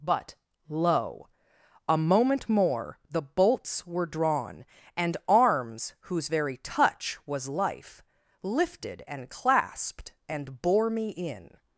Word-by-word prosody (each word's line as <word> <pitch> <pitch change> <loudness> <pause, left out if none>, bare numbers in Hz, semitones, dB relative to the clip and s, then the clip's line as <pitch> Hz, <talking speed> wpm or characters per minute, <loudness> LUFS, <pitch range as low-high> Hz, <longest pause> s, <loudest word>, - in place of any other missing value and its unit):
But, 175 +3 -1 0.3
lo! 165 +2 0 0.6
a 160 - +5
moment 220 +13 +3
more 200 -5 +1
The 165 +1 -1
bolts 185 - +1
were 175 0 -3
drawn, 155 -5 -2 0.3
and 170 0 0
arms 145 - +4 0.2
whose 165 -5 -2
very 150 -5 -1
touch 130 - +1
Was 140 -2 -4
life, 190 +8 -4 0.4
lifted 330 - -3
and 135 -3 -10
clasped 260 - 0
and 140 -4 -8
bore 210 +6 +3
me 225 -1 -2
in. 175 -7 -9
170 Hz, 115 wpm, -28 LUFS, 145-205 Hz, 0.6 s, a